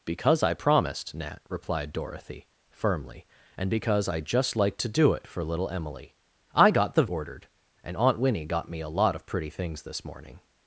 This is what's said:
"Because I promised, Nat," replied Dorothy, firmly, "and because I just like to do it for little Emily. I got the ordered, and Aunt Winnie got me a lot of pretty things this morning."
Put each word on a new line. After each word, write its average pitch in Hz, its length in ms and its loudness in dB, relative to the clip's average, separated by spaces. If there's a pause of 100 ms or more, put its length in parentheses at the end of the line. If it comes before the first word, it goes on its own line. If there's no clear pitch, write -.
"Because 135 380 2
I 87 140 2
promised, 110 580 0
Nat," 80 340 -8
replied 78 460 -4
Dorothy, - 540 -8 (220)
firmly, 76 580 -4 (280)
"and 95 140 -2
because 107 380 0
I 82 120 -2
just 120 360 0
like 101 220 2
to - 120 -4
do 123 240 6
it - 140 -4
for - 160 -6
little 82 260 -2
Emily. 78 460 -6 (400)
I 190 160 8
got 104 240 2
the 147 100 6
ordered, 80 420 -6 (380)
and 90 120 -6
Aunt 110 220 4
Winnie 110 280 0
got 87 240 -2
me 82 100 -6
a 78 80 -6
lot 87 260 2
of 80 120 -10
pretty 80 240 -4
things 85 320 -6
this - 200 -10
morning." - 380 -14 (260)